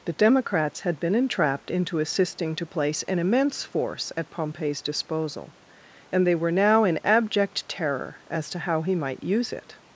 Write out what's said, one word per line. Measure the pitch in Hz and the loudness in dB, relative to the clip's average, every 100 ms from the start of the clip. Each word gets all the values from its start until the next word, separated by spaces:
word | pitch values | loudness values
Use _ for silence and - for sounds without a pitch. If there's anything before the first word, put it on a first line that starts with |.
The | - | -6
democrats | 156 214 262 - 180 151 - | 4 4 6 2 0 0 -2
had | 180 165 | -4 -2
been | 170 | 0
entrapped | 214 262 - 151 139 - | 0 0 2 0 0 -2
into | 180 180 160 | -2 0 -2
assisting | 156 - 185 - 160 | -2 0 0 0 -4
to | 160 | -4
place | 170 165 147 156 | -4 -2 -2 -2
an | - 175 | -2 0
immense | 175 247 277 - | 2 2 0 -2
force | - 165 120 - - - | -4 -2 -2 -4 -6 -6
at | 160 | -6
Pompey's | - 156 156 151 147 | -6 -6 -2 -4 -4
disposal, | - 147 - 160 156 110 76 - - - - - - | -6 -6 -4 -4 -4 -8 -14 -20 -20 -20 -20 -20 -2
and | 185 | 2
they | 180 | 4
were | 170 170 | 4 2
now | 175 208 220 | 4 6 6
in | 208 160 | 4 0
abject | - 220 214 202 196 - - | 2 2 2 0 0 -4 -10
terror | - 156 135 - - | -4 -2 -2 -6 -12
as | - 160 - | -6 -6 -4
to | 175 | -6
how | 156 160 | -2 0
he | 160 | 0
might | 185 135 - | 0 -2 -4
use | - 214 240 | 0 0 0
it. | - - - - | -8 -12 -20 -20